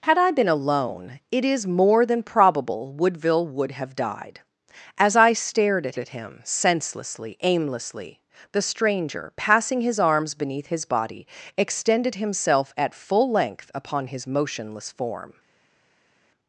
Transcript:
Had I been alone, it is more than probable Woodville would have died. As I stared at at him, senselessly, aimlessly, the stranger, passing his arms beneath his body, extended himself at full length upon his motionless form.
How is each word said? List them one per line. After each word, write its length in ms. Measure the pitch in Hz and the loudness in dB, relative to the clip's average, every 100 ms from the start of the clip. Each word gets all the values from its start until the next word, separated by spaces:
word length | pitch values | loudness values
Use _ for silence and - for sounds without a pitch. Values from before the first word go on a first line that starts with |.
Had 120 | - 320 | 4 4
I 140 | 359 | 4
been 160 | 285 202 | 4 2
alone, 720 | 151 139 143 123 90 90 131 _ | 2 2 0 0 -6 -12 -18 _
it 160 | 247 | 0
is 220 | 262 269 196 | 0 0 0
more 400 | 180 196 220 233 | 4 6 6 4
than 160 | 240 | 0
probable 680 | 220 226 190 151 123 107 135 | 0 6 6 6 -4 -6 -8
Woodville 540 | 139 185 165 160 160 | 0 0 0 0 2
would 280 | 170 131 131 | 0 -2 -4
have 220 | 123 135 | -4 -8
died. 440 | 135 117 101 110 - _ _ _ - - - | -4 -4 -6 -14 -18 _ _ _ -20 -20 2
As 180 | 208 | 4
I 180 | 214 226 | 6 6
stared 520 | 220 - - 208 190 | 4 -2 0 2 0
at 120 | 139 - | -2 -8
at 120 | 117 | -10
him, 320 | 127 107 65 | -12 -14 -14
senselessly, 920 | - - 190 170 - 117 120 - 113 - | -8 0 2 0 -2 -10 -12 -12 -14 -4
aimlessly, 800 | 180 175 147 123 - 113 90 - _ _ - | 0 0 -2 -6 -10 -12 -14 -16 _ _ -6
the 100 | 202 | -4
stranger, 720 | - - 220 196 156 - 78 - | -4 -2 0 0 -4 -8 -12 -8
passing 460 | - 220 220 254 | 2 2 2 -2
his 160 | 240 208 | -2 2
arms 380 | 170 151 156 147 | 2 2 -2 -6
beneath 320 | 139 139 - | -6 -6 -6
his 180 | 165 - | -8 -2
body, 400 | 120 110 98 - - - - | -2 -2 -10 -18 -20 -8 -4
extended 560 | 196 - - 226 254 | -2 0 2 2 0
himself 600 | 190 214 190 - 139 139 - | -4 -6 -4 2 2 2 -4
at 160 | 139 | -4
full 380 | - - 196 262 | -4 -2 0 2
length 400 | 214 123 92 - | 0 -2 -6 -12
upon 320 | 139 - 147 131 | -14 -6 -6 -6
his 220 | 131 127 | -10 -4
motionless 640 | 139 143 - 107 107 - | -2 -2 -6 -10 -12 -14
form. 420 | - 120 90 - _ _ _ _ _ _ _ _ _ _ _ | -8 -8 -8 -12 _ _ _ _ _ _ _ _ _ _ _